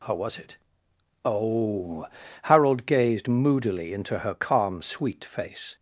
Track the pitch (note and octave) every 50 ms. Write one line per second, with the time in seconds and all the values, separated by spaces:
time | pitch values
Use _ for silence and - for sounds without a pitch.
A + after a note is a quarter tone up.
0 | - - G#2 E2+ G2+ A2+ - - - - - _ _ _ _ _ _ _ _ _
1 | _ _ _ _ - B2+ A2 G#2 A2 A2+ A2+ A2+ A2+ G#2+ G#2 G2 F2+ E2+ E2 D#2+
2 | D2+ - - - - - - - - - D#3 D#3+ C#3+ C#3 C3 B2 - - D3 C3
3 | A#2+ A#2 A2+ G2+ - B2 A#2+ B2 C3+ D3 C#3 C3+ A#2 A2 F#2 F2 E2+ E2 G2 G2+
4 | F#2+ - A#2 F2+ - G#2+ F2+ _ - - C#3+ A#2+ G#2 G2 F#2 E2+ - - - -
5 | D3+ B2 G2 _ - - - - F2 - - - - - - _